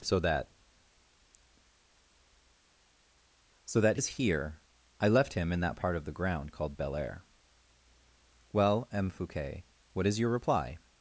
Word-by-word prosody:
"So - - +3
that" - - +1 3.2
"So 115 - +2
that 110 +2 +5
is 140 - +1
here; 80 - -1 0.4
I 105 - +5
left 130 +5 +6
him 85 -1 0
in 85 - 0
that 85 - -1
part 90 -2 0
of 75 - -6
the 75 - -8
ground 85 -4 -3
called 75 -2 -5
Bel 70 0 -4
Air. 75 - -5 1.3
Well, 105 +4 +4
M. 100 -2 -1
Fouquet, 90 - -7 0.3
what 95 +1 0
is 105 +2 +2
your 115 0 +3
reply?" 120 0 0
95 Hz, 135 wpm, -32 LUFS, 80-110 Hz, 3.2 s, left